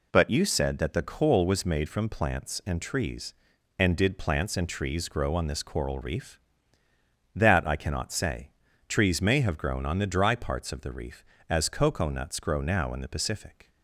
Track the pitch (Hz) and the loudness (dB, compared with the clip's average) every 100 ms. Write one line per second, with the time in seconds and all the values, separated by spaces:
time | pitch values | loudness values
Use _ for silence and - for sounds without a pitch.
0 | _ 95 85 120 202 - 69 71 78 85 | _ 4 6 2 2 2 0 2 0 -2
1 | 78 - 156 110 87 98 90 76 76 107 | -4 0 4 4 4 2 0 0 -2 -4
2 | 110 - 71 65 - - - 85 - 135 | -4 -4 -4 -4 -8 -10 -4 -4 -4 -4
3 | 92 58 - _ _ _ _ - 92 87 | -4 -6 -12 _ _ _ _ 2 2 4
4 | 95 95 - 71 98 - 85 - 69 80 | 2 2 -2 0 0 -2 -4 -4 -4 -4
5 | - - 69 85 78 71 - 85 69 67 | -4 -2 -2 0 -2 -4 -4 -4 -4 -6
6 | 60 95 - - _ _ _ _ _ _ | -6 -8 -8 -20 _ _ _ _ _ _
7 | _ _ _ 90 110 90 78 76 82 67 | _ _ _ 4 8 8 4 -2 -2 -4
8 | - - 92 58 - _ _ _ _ - | -4 -4 -4 -4 -12 _ _ _ _ 2
9 | 101 80 95 143 113 76 73 65 67 92 | 2 4 2 4 2 0 -4 -2 -2 -2
10 | 101 90 101 117 - 65 - 67 - 64 | 0 2 2 0 -4 -6 -6 -10 -8 -10
11 | 58 - _ _ - 82 - - 151 - | -12 -14 _ _ -2 0 0 0 0 0
12 | 80 67 67 - - 73 71 98 65 64 | -4 -2 -6 -8 -4 -2 0 -2 -2 -6
13 | 65 90 - 107 - _ - _ | -8 -6 -6 -6 -10 _ -20 _